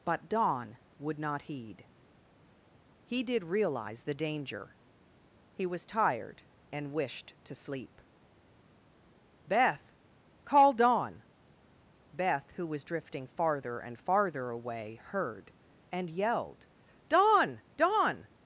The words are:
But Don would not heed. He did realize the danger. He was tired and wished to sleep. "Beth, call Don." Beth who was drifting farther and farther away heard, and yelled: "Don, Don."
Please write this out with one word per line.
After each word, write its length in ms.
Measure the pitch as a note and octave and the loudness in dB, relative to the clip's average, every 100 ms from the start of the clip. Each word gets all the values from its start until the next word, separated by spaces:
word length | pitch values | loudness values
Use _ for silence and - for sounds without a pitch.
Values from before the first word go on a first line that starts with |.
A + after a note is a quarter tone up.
But 240 | - E3 E3 | -2 -4 -2
Don 500 | A3 G#3 C3 A2 A2+ _ - | 0 2 0 -6 -16 _ -8
would 220 | C#3+ D3 | -6 -4
not 240 | D3+ C#3+ | -4 -6
heed. 440 | - C#3+ A2+ F2+ - _ _ - _ _ - _ _ _ _ _ | -8 -12 -12 -16 -20 _ _ -20 _ _ -20 _ _ _ _ _
He 200 | - B3 | -8 -6
did 200 | A#3+ A#3+ | -2 -2
realize 600 | E3 G3+ G3 C3 G#2 A#2 | 0 0 0 -2 -6 -8
the 100 | - | -6
danger. 680 | C#3 D#3 D3+ C3+ G2+ - - _ _ _ _ _ - _ | -4 -2 -4 -6 -10 -12 -20 _ _ _ _ _ -20 _
He 120 | - | -6
was 200 | F3+ F3 | -4 -4
tired 580 | - A3 G3 A#2+ G2 - - _ _ | -4 2 2 2 -6 -14 -20 _ _
and 220 | D3 C#3+ | -8 -4
wished 420 | D3 C3 - - - | -4 -4 -6 -14 -20
to 100 | - | -16
sleep. 460 | D3 - C#3 G#2+ - - _ _ _ _ - _ _ _ _ - _ _ _ | -12 -8 -8 -10 -18 -20 _ _ _ _ -20 _ _ _ _ -20 _ _ _
"Beth, 520 | - G3+ B3 D3 - _ _ _ _ _ | -2 2 4 2 -14 _ _ _ _ _
call 280 | - C#4+ C#4 | 4 8 8
Don." 500 | A3+ A#3+ A3+ A#2+ F#2 - _ _ _ _ - _ _ - | 8 4 4 0 -8 -20 _ _ _ _ -20 _ _ -14
Beth 380 | C#3+ F#3 C#3+ - | -2 0 0 -2
who 140 | - E3+ | -8 -6
was 160 | D3 | -6
drifting 440 | - E3+ - D3 C3 | -4 -6 -4 -10 -10
farther 520 | - E3 C#3+ B2+ A#2+ | 0 2 2 -2 -8
and 200 | A2+ A#2 | -8 -10
farther 500 | - G3 G3 C#3+ B2 | 0 2 2 -2 -6
away 460 | A#2+ A#2+ A#2 G#2+ | -6 -6 -8 -10
heard, 580 | A2+ - G3+ C#3+ G#2+ - - - - _ | -12 -8 -4 -4 -8 -16 -20 -20 -20 _
and 180 | F3+ F3+ | -6 -6
yelled: 580 | E3 G#3 G#3+ E2+ - - _ _ - _ | -2 0 -2 -4 -12 -20 _ _ -20 _
"Don, 520 | E4 G#4 G#4 G#3 A#2 _ | 4 6 6 4 -2 _
Don." 520 | - E4+ G#4+ C#4+ A2 - _ | 0 2 4 2 -2 -12 _